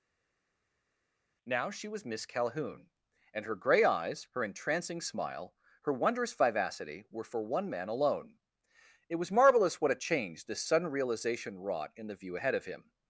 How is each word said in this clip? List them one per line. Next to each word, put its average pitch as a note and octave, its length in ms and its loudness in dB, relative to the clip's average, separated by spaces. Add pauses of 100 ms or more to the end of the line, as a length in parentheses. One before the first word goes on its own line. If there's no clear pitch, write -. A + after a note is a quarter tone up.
(1500)
Now B2 240 0
she G#3 180 -10
was G#3+ 180 -8
Miss A2 200 -6
Calhoun, A#2+ 640 -4 (420)
and G#2+ 140 -6
her A2 100 -2
gray D#3 280 6
eyes, G#2 480 0
her B2 120 -2
entrancing E3 560 -4
smile, E2 540 -6 (280)
her D3 100 0
wondrous A3+ 420 0
vivacity G2 760 0
were A2 140 -8
for - 180 -4
one D#3+ 280 -2
man F#2 180 -4
alone. A#2 500 0 (680)
It E3+ 80 -4
was E3+ 160 -4
marvelous A#3+ 480 6
what C#3+ 120 4
a A#2+ 40 2
change G#2 500 -2
this G#2 160 -6
sudden E3 260 2
realization A#2+ 680 -2
wrought F2+ 380 -4
in A2 120 -10
the G#2 80 -8
view F2+ 200 -8
ahead A#2+ 200 -2
of G2 120 -2
him. E2+ 260 -12 (180)